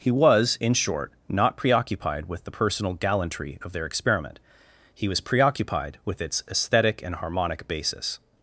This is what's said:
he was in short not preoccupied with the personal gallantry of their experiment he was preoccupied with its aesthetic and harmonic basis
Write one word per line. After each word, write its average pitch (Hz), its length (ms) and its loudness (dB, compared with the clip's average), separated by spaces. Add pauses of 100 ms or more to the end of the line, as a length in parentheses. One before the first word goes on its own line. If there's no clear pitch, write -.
he - 80 2
was 123 500 6
in 117 140 2
short 80 400 -2 (160)
not 104 280 2
preoccupied 104 680 0
with 85 180 -8
the - 60 -12
personal 98 480 -2
gallantry 85 680 -4
of 87 100 -12
their 85 120 -6
experiment 80 540 -2 (560)
he 104 140 -2
was 92 120 0
preoccupied 113 840 0
with 95 160 -4
its - 280 -4
aesthetic 110 540 2
and 87 140 -6
harmonic 85 500 -4
basis - 540 -6 (220)